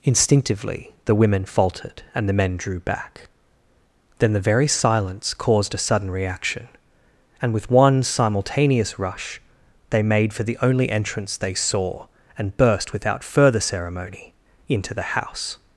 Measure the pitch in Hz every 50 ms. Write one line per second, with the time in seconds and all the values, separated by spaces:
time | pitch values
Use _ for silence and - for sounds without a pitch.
0 | - 139 123 - - - 147 143 131 - 107 98 - 101 85 - - - _ _
1 | _ - 107 104 110 104 101 95 95 - - - 95 92 - - - - - -
2 | - - - 131 107 98 98 101 98 92 92 87 - 101 92 87 - 98 101 -
3 | - - _ - - - _ _ _ _ _ _ _ _ _ _ _ _ _ _
4 | _ _ _ _ 120 110 107 101 92 110 107 120 147 147 - - - 117 113 110
5 | 98 92 92 101 - - - - - 127 110 104 101 - - 101 - - 117 104
6 | 98 95 92 95 95 92 90 - - - - - 117 - - - _ _ _ _
7 | _ _ _ _ _ _ _ _ - 120 113 107 - - 123 127 135 135 135 131
8 | 123 - - - 120 107 104 98 98 - - 139 147 139 135 120 104 - - -
9 | 95 92 - - - - - - _ _ _ _ _ _ _ _ _ _ - 110
10 | 107 107 110 107 110 107 - - 107 110 117 - - 127 131 127 127 - 104 107
11 | 104 - - 110 98 92 - - - 98 92 - - - - 101 92 90 - -
12 | - _ _ _ _ _ - - 107 98 - - 131 120 110 - - - - 104
13 | - 107 104 - - - - 147 143 139 117 110 - - - 90 87 85 87 90
14 | 90 - 92 - - - _ _ _ _ _ _ _ - 135 104 92 - - 98
15 | 92 - - - - - - - - - - _ _ _ _